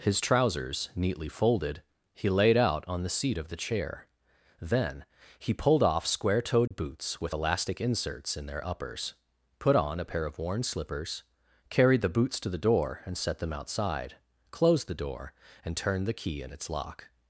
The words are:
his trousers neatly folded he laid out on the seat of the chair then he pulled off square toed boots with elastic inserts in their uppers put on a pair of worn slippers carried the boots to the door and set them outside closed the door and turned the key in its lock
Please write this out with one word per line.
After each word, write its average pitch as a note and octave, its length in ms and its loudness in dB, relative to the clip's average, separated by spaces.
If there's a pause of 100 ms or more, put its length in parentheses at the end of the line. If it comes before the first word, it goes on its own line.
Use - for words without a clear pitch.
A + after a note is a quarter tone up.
his G2 180 2
trousers F2+ 760 0
neatly F2 340 -2
folded E2 540 0 (320)
he - 120 -2
laid G#2 300 6
out F2+ 300 2
on F2+ 160 -2
the F2+ 60 -2
seat B2 280 -2
of D#2+ 120 -8
the E2+ 60 -6
chair - 520 -6 (520)
then E2 460 -2 (320)
he - 160 -2
pulled C#3+ 300 4
off E2 240 2
square G#2+ 340 0
toed A#2+ 340 0
boots - 460 -8
with E2 140 -4
elastic D#2+ 480 -2
inserts - 560 -4
in D2 100 -8
their C#2+ 180 -8
uppers C2+ 500 -6 (440)
put C#3 160 4
on D#2+ 240 2
a E2+ 60 -4
pair D#2+ 200 -2
of D2+ 140 -6
worn F#2 240 -2
slippers - 600 -6 (440)
carried B2+ 320 6
the G2 80 2
boots A#2 320 2
to G#2+ 80 -4
the F2+ 80 -2
door E2 480 2
and F#2 120 -6
set - 220 -4
them E2 140 -4
outside D2+ 640 -4 (360)
closed E3 380 2
the F2+ 60 -4
door C2+ 380 -6 (320)
and F2 140 -4
turned F#2+ 280 0
the A2+ 140 -4
key D2 220 -4
in B1+ 100 -10
its - 160 -12
lock - 400 -6 (220)